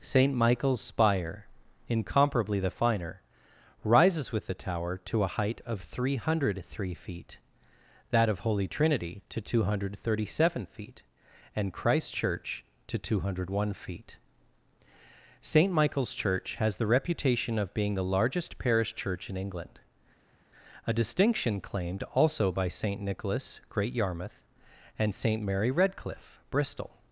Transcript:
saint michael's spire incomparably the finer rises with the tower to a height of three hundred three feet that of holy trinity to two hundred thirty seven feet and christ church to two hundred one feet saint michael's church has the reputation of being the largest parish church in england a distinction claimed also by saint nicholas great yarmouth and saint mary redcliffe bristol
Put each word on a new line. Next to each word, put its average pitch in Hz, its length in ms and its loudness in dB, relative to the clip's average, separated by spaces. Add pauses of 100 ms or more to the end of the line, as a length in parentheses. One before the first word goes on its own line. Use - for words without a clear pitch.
saint 135 320 4
michael's 123 460 2
spire 98 640 2 (420)
incomparably 113 720 2
the 92 120 2
finer 104 500 -2 (640)
rises 147 480 4
with 110 160 -2
the 92 80 -4
tower 87 500 -4
to 110 160 0
a 95 140 0
height 104 280 -2
of 117 160 -6
three 131 360 -4
hundred 127 500 -2
three 92 300 -6
feet - 420 -12 (720)
that 117 180 4
of 104 120 0
holy 104 280 0
trinity 101 600 0
to - 100 -6
two 113 260 0
hundred 101 300 -2
thirty 107 380 -2
seven 156 320 2
feet - 380 -16 (520)
and 101 160 0
christ - 440 0
church - 500 -4 (220)
to - 100 -6
two 107 220 0
hundred 90 320 -2
one 101 240 0
feet - 420 -12 (1300)
saint 180 320 4
michael's 147 400 2
church - 460 -2
has 110 180 2
the 110 100 0
reputation 123 720 0
of 101 140 -2
being 104 220 0
the 95 80 0
largest 104 540 0
parish 113 380 0
church - 340 -6
in 98 60 -6
england 92 460 -6 (1040)
a 113 80 0
distinction 117 680 2
claimed 92 440 -4 (100)
also 123 380 4
by 92 160 0
saint 101 340 -2
nicholas 98 580 -4 (100)
great 110 240 -2
yarmouth 95 500 -4 (560)
and 107 160 2
saint 110 260 0
mary 101 300 0
redcliffe - 680 -2 (120)
bristol - 460 -2 (140)